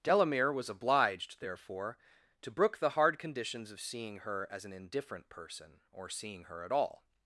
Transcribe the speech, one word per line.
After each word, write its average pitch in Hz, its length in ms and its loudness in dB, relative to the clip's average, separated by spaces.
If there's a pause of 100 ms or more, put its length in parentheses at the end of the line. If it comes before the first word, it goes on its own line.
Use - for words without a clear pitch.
Delamere 156 480 6
was 131 180 -2
obliged 110 680 2
therefore 98 580 -6 (440)
to 127 100 -10
brook 208 280 2
the 151 120 2
hard 156 280 4
conditions 117 520 -8
of 101 80 -14
seeing 110 400 -8
her 98 320 -4
as 98 140 -10
an 98 80 -10
indifferent 95 560 -8
person, 78 520 -16 (100)
or 90 180 -12
seeing 98 360 -10
her 85 180 -10
at 90 80 -6
all. 135 320 0 (220)